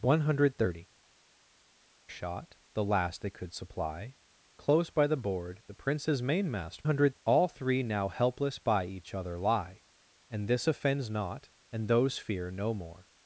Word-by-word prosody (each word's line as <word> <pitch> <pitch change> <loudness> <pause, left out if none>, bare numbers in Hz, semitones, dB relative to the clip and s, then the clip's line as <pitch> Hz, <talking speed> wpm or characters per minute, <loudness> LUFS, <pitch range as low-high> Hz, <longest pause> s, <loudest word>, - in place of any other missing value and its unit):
One 140 +6 +5
hundred 145 -2 +4
thirty 90 -6 -1 1.2
Shot, - - -8 0.2
the 105 - 0
last 95 -4 +1
they 100 - -4
could 90 -3 -11
supply, 90 +5 -6 0.4
Close 160 +3 +3
by 150 -2 +4
the 155 +1 +2
board 95 -5 -4
the 105 - -14
prince's 145 +2 0
mainmast 135 - -1
hundred: 145 -2 +3
All 180 - +6
three 130 -4 0
now 105 -4 0
helpless 125 +5 0
by 105 -5 +2
each 95 +1 -10
other 90 -2 -5
lie, 95 -1 0 0.5
And 105 -1 -5
this 125 +4 +2
offends 140 -5 +1
not, 105 -4 -5 0.2
and 110 -1 -4
those 120 +4 +4
fear 90 -4 -4
no 100 +5 -2
more. 90 -2 -11
110 Hz, 155 wpm, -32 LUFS, 95-140 Hz, 1.2 s, All